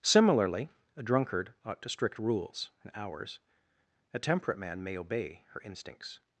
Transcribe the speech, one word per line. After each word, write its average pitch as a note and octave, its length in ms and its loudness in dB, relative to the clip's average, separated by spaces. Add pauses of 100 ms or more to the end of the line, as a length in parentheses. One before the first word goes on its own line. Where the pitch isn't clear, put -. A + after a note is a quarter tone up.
Similarly, B2+ 680 6 (280)
a C3+ 60 -8
drunkard A#2 500 0 (100)
ought - 180 -8
to - 80 -10
strict - 280 -2
rules A2 540 -2 (100)
and - 140 -16
hours; G2 440 -10 (720)
a B2+ 60 -4
temperate D#3 380 0
man F#2 260 -8
may F#2+ 140 -6
obey F2 520 -6
her - 140 -12
instincts. - 580 -14 (200)